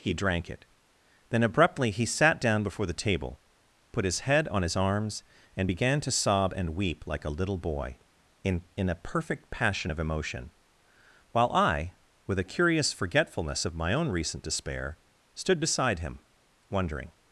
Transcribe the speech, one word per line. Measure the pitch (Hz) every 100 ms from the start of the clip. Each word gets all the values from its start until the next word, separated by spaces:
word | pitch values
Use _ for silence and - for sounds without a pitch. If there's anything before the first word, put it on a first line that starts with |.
He | 107
drank | 82 98 85 -
it. | - - _ _ _ _ _ _
Then | 117
abruptly | 117 - 175 - 120
he | 104 117
sat | - 156 -
down | 120 107
before | 101 - 95
the | 85
table, | 107 87 65 67 _ _ _ _ _
put | -
his | 95 -
head | 135 147 160
on | 104
his | 85
arms, | 95 95 101 107 - - - -
and | - 95
began | 87 123 147
to | - -
sob | 123 98 95 -
and | 87 80
weep | 98 73 -
like | 76 76
a | 76
little | 92 95
boy, | 87 73 64 65 _ _ _ _
in | 95 87 - -
in | 92
a | 85
perfect | - 82 - - _
passion | - 113 95 92
of | 78
emotion, | 80 78 71 65 71 _ _ _ _ _ - - _
while | 117 123
I, | 180 190 76 85 - _ _ -
with | 95
a | 90
curious | - 175 160 139
forgetfulness | - 92 139 170 - 78 67 90
of | 82
my | 82
own | 127 165
recent | 90 78 -
despair, | 78 - - 65 67 76 _ _ _
stood | - - 185
beside | 156 - 131 90
him, | 85 60 _ _ _ _ _
wondering. | 98 90 73 - _ _